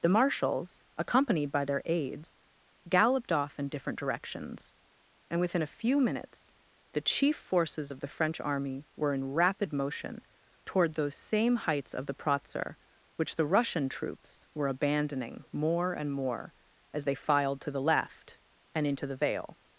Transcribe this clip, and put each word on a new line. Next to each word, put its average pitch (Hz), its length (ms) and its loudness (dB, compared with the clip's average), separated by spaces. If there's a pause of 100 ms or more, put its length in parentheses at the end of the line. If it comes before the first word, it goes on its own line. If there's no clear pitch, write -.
The 170 80 2
marshals, 185 720 0 (140)
accompanied 165 540 2
by 143 120 0
their 139 220 -2
aides, 151 540 -4 (500)
galloped 240 420 4
off 147 280 0
in 143 100 -2
different 135 300 -6
directions, - 760 -6 (540)
and 170 100 0
within 175 220 0
a 151 60 0
few 262 340 0
minutes - 540 -2 (380)
the 151 80 0
chief - 340 2
forces 156 560 0
of 139 100 -10
the 147 80 -6
French 156 320 -2
army 139 460 -2 (100)
were 147 180 0
in 135 200 -2
rapid 170 400 2
motion - 480 -4 (420)
toward 170 300 4
those 147 220 0
same 226 420 2 (100)
heights 147 260 -2
of 143 120 -4
the 139 80 -4
Pratzer - 640 -2 (420)
which 160 180 -2
the 156 100 2
Russian 160 440 2
troops - 640 -8
were 143 140 0
abandoning 143 840 0
more 170 400 0
and 147 220 -4
more 131 400 -4 (400)
as 143 100 -4
they 139 100 0
filed 139 480 2
to 143 100 -4
the 135 100 -2
left - 580 0 (340)
and 151 140 2
into 143 180 -2
the 135 120 -6
vale. 117 400 -2 (220)